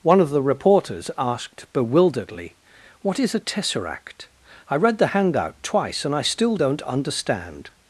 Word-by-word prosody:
One 175 Hz, +3 st, +7 dB
of 170 Hz, -6 st, +3 dB
the 145 Hz, -1 st, +2 dB
reporters 175 Hz, +8 st, +2 dB
asked 120 Hz, 0 st, -5 dB
bewilderedly, 130 Hz, -, +1 dB, 0.4 s
"What 195 Hz, +3 st, -2 dB
is 235 Hz, -3 st, 0 dB
a -, -, +1 dB
tesseract? 205 Hz, -1 st, -5 dB, 0.4 s
I -, -, 0 dB
read 230 Hz, -1 st, +3 dB
the -, -, +4 dB
handout 195 Hz, -3 st, 0 dB
twice 205 Hz, -6 st, -1 dB
and 145 Hz, 0 st, -1 dB
I 150 Hz, -, -1 dB
still 230 Hz, -1 st, +1 dB
don't 140 Hz, -7 st, 0 dB
understand." 110 Hz, -, -4 dB
155 Hz, 150 wpm, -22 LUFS, 135-200 Hz, 0.4 s, One